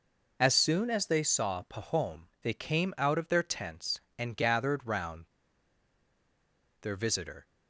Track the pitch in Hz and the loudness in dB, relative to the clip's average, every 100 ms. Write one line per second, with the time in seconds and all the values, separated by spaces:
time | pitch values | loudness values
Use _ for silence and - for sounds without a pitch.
0 | _ _ _ _ 131 - - 170 240 220 | _ _ _ _ 4 6 4 2 2 -2
1 | - 156 156 - 107 90 - - - 160 | 2 0 2 0 0 -2 -6 -12 -2 0
2 | 107 82 85 _ 117 110 - 156 185 - | 0 -6 -18 _ -4 -4 -2 0 0 0
3 | 139 156 165 175 170 - 92 80 - - | 2 2 2 0 0 -6 -8 -8 -8 -8
4 | _ - 120 107 117 117 131 143 117 101 | _ -8 -8 0 2 2 2 -2 -2 -2
5 | 85 82 82 _ _ _ _ _ _ _ | -2 -8 -16 _ _ _ _ _ _ _
6 | _ _ _ _ _ _ _ _ 107 95 | _ _ _ _ _ _ _ _ -8 -2
7 | 113 98 80 73 _ _ | -2 -2 -6 -14 _ _